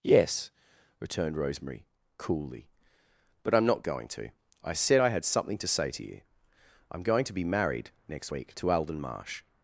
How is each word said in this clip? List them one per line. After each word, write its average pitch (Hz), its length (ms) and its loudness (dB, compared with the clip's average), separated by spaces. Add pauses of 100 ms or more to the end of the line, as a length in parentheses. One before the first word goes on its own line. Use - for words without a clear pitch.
"Yes," - 460 6 (500)
returned 78 380 -2
Rosemary, 69 480 -6 (320)
coolly, 71 520 -4 (760)
"but 110 100 2
I'm 113 120 6
not 117 180 2
going 62 260 -4
to. 55 220 -10 (320)
I 82 100 -6
said 131 280 4
I 127 100 4
had 90 160 0
something - 320 0
to - 100 -6
say 69 240 0
to 55 120 -10
you. 50 180 -12 (680)
I'm 90 120 -8
going 110 240 2
to 104 80 -8
be 90 100 -2
married 82 460 0 (180)
next 76 260 -8
week 69 260 -8
to 90 160 0
Alden 80 300 0
Marsh. 57 420 -10 (200)